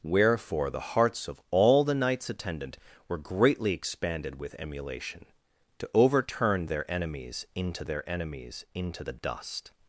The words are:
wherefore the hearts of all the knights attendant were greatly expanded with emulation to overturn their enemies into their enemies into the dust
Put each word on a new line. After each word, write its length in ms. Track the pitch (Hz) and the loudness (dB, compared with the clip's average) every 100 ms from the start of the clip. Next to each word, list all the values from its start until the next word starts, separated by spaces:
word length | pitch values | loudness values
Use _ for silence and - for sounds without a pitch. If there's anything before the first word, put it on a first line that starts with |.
wherefore 640 | 78 92 107 117 - 78 71 | 2 4 6 4 -2 -2 -2
the 100 | 65 | -4
hearts 480 | - 110 117 - - | -2 2 2 0 -10
of 120 | 71 _ | -12 _
all 320 | 90 110 139 | 6 8 8
the 120 | 143 | 4
knights 340 | 139 127 127 - | 0 0 -2 -6
attendant 480 | 110 95 80 67 - - - _ | -8 -6 -6 -8 -12 -20 -20 _
were 100 | 85 | -8
greatly 560 | 73 92 127 135 107 | -6 4 4 4 -2
expanded 640 | 85 - - 87 82 69 67 | -4 -8 -4 -4 -4 -6 -8
with 160 | 71 - | -10 -8
emulation 680 | 78 71 69 64 - - - _ _ _ _ _ | -8 -8 -8 -8 -10 -14 -20 _ _ _ _ _
to 100 | - | 0
overturn 720 | 110 127 139 - - 113 98 | 6 6 6 0 0 2 2
their 240 | 80 76 - | 0 -4 -2
enemies 560 | 87 82 73 62 - - | -4 -2 -6 -8 -12 -10
into 280 | - 92 85 | -4 -4 -4
their 240 | 76 73 - | -6 -6 -4
enemies 560 | 87 80 69 60 - - | -6 -4 -8 -12 -14 -12
into 280 | 92 90 - | -6 -6 -6
the 100 | 73 | -8
dust 600 | 64 69 - - - - _ | -6 -6 -6 -10 -12 -14 _